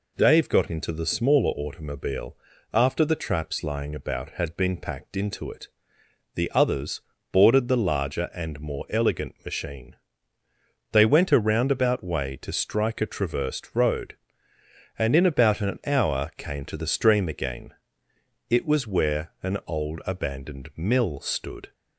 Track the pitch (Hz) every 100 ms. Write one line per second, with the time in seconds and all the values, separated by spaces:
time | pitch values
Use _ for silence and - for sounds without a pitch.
0 | _ - 110 165 - 98 - 80 - 80
1 | 80 - 123 143 85 - 73 71 76 71
2 | 71 65 60 - _ _ _ 110 127 -
3 | 156 156 - 87 80 - 78 71 71 73
4 | 67 64 67 - 82 - 92 90 - 67
5 | - 95 101 - 69 - - _ _ _
6 | _ _ _ - 107 123 143 71 73 -
7 | _ _ _ 95 104 131 123 127 92 73
8 | 69 - 85 90 82 71 73 71 - 110
9 | 113 80 71 _ - - 76 69 64 65
10 | _ _ _ _ _ _ _ _ _ 110
11 | 110 151 185 131 107 110 135 131 123 123
12 | 92 80 67 69 - - - 107 110 -
13 | 110 - 92 73 67 - - 117 120 69
14 | 58 - _ _ _ _ _ - _ -
15 | 113 151 185 - 113 104 101 - - 139
16 | 90 67 76 - - 71 71 78 78 -
17 | 110 107 87 73 65 60 55 _ _ _
18 | _ _ _ _ _ 123 156 151 117 92
19 | 78 76 78 _ 95 98 - 80 76 80
20 | - 92 73 67 67 69 67 - 87 127
21 | 101 69 - - 71 58 - _ _